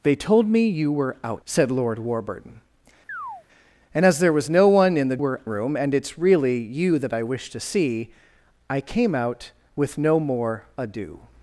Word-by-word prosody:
"They 145 -1 +4
told 215 +7 +3
me 225 +1 +4
you 155 -8 -1
were 140 -3 -2
out," 115 -3 -8
said 130 - +1
Lord 120 -3 -2
Warburton; 115 0 -7 1.3
"and 185 - +4
as 185 - +6
there 175 -2 +4
was 150 -1 0
no 185 +5 +6
one 190 -3 +5
in 135 -3 +1
the 130 +2 -3
were 135 -2 -3
room 110 +7 -4
and 140 0 -2
it's 140 +2 -2
really 165 -8 +3
you 150 +9 -1
that 135 -3 -5
I 115 0 -2
wish 130 +2 -6
to - - -11
see, 120 - -2 0.6
I 135 - -1
came 225 - -1
out 120 -1 -4 0.2
with 145 0 -3
no 155 +2 +3
more 120 -7 -3
ado." 120 -6 -9
140 Hz, 185 wpm, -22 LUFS, 120-170 Hz, 1.3 s, as